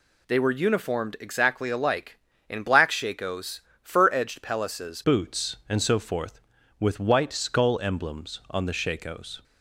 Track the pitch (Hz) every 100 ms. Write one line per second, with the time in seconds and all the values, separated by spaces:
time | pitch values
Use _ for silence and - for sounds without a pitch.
0 | _ _ _ 127 131 127 196 208 - 120
1 | 110 101 113 - 123 - 127 120 143 90
2 | - - _ _ _ 107 107 135 156 -
3 | 110 98 95 90 - - _ _ - 180
4 | 185 135 117 - - 113 101 - 87 85
5 | - 123 87 - - - - 107 - 113
6 | - 87 80 - _ _ _ _ 104 -
7 | 101 123 147 - - - 123 110 101 92
8 | 82 76 90 - - 95 90 85 - 80
9 | 85 82 - - _ _